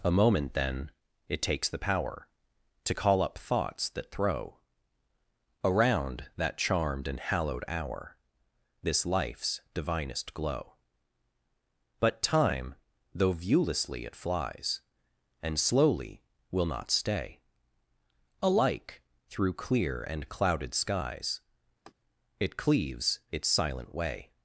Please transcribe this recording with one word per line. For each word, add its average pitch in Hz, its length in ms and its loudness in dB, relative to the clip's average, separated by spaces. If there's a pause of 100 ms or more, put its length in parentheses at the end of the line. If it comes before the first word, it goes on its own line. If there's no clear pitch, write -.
A 90 80 4
moment, 90 420 4
then, 67 380 -2 (380)
it 80 120 -2
takes - 280 -2
the 80 80 -6
power 85 500 -2 (580)
To - 100 0
call 98 260 4
up - 160 0
thoughts - 520 -2
that - 220 -10
throw 69 460 -2 (1040)
Around 92 640 2 (120)
that 82 180 -2
charmed 73 500 0
and 69 140 -4
hallowed 76 480 -2
hour, 71 480 -6 (680)
This 82 240 0
life's 87 540 -2 (140)
divinest 78 580 -4
glow. 71 440 -4 (1200)
But - 220 2
Time, 69 540 2 (380)
though 92 200 4
viewlessly 82 720 0
it - 100 -12
flies, - 640 -4 (640)
And 80 180 -2
slowly, 87 640 2 (280)
will 87 160 2
not 65 240 -4
stay; 87 500 -2 (1000)
Alike, 185 640 0 (280)
through 92 240 2
clear 73 500 0
and 78 260 -6
clouded 80 460 0
skies, - 680 -4 (960)
It 95 160 0
cleaves 71 640 0 (120)
its - 180 -2
silent 65 460 0
way. 73 360 -4 (140)